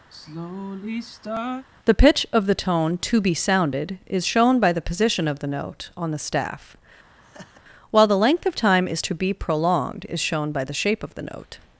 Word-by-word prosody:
The 225 - +5
pitch 285 +9 +5
of 225 -4 +2
the 200 - +3
tone 170 -3 -1
to 230 +5 +1
be 190 -4 +1
sounded 175 -1 0
is 185 -2 -3
shown 235 +7 +4
by 180 -5 +4
the 170 - -4
position 175 0 0
of 145 -1 -4
the 145 - -7
note 140 0 -8
on 165 -2 -5
the 150 - -5
staff, - - -5 1.1
while 215 -1 +7
the 200 - +3
length 270 - +3
of 380 - -1
time 185 -4 +3
is 165 - -3
to 185 - -3
be 190 +4 -2
prolonged 165 -1 -2
is 170 - -5
shown 150 -3 -1
by 135 -3 -3
the 145 - -10
shape 205 +9 -1
of - - -10
the - - -10
note. - - -15
185 Hz, 185 wpm, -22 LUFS, 160-215 Hz, 1.1 s, while